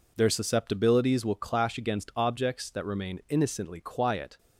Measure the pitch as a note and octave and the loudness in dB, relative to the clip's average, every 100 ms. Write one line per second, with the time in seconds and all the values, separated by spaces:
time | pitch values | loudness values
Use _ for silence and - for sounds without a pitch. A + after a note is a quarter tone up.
0 | _ - A2 - G#2+ A#2 - G2+ A2+ B2 | _ 2 2 2 0 -2 0 2 6 6
1 | C3 B2+ A2+ G2+ - A#2 A#2 - A2+ G#2 | 4 2 0 -4 -2 0 0 -2 -4 -4
2 | - - A#2 A#2+ B2+ B2+ - G2+ F2+ G2 | -4 0 0 0 -4 -4 -8 -6 -4 -4
3 | F#2 F#2 _ D3 D3 - E2+ F2 - - | -4 -8 _ 0 0 -2 -8 -8 -10 -2
4 | B2 G2 C2+ - _ | -2 -2 -6 -16 _